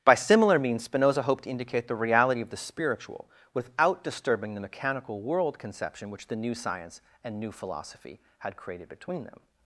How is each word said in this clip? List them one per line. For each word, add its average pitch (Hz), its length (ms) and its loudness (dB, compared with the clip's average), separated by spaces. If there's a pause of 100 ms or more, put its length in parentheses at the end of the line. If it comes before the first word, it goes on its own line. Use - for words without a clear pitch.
By - 120 10
similar 208 420 6
means, 123 260 0
Spinoza 139 380 2
hoped 131 220 -2
to - 80 -10
indicate 123 360 -4
the 123 80 -4
reality 117 460 4
of 107 80 -8
the 101 80 -10
spiritual, - 720 -6 (240)
without 156 500 0
disturbing 107 520 -2
the 101 60 -8
mechanical 120 600 -8
world 151 380 -2
conception 101 500 -10
which 101 180 -14
the 120 80 -6
new 113 200 -4
science 90 460 -10 (220)
and 107 160 -10
new 107 120 -8
philosophy - 680 -12 (200)
had 98 180 -10
created 87 320 -14
between 175 360 -10
them. - 140 -20 (260)